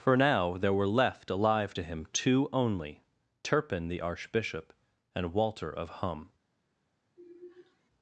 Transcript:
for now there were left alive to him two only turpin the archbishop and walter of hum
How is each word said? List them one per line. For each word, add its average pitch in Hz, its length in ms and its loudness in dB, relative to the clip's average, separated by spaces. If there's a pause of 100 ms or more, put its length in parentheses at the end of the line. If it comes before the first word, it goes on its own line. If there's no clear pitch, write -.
for 127 160 6
now 104 400 4
there 98 160 2
were 98 140 2
left 107 420 2
alive 107 460 2
to 95 100 -6
him 80 300 -8
two 135 400 2
only 101 500 -2 (400)
turpin 98 460 -2
the 87 100 -4
archbishop 87 760 -6 (400)
and 90 200 -4
walter 104 400 -2
of 82 160 -8 (100)
hum 78 300 -6 (1700)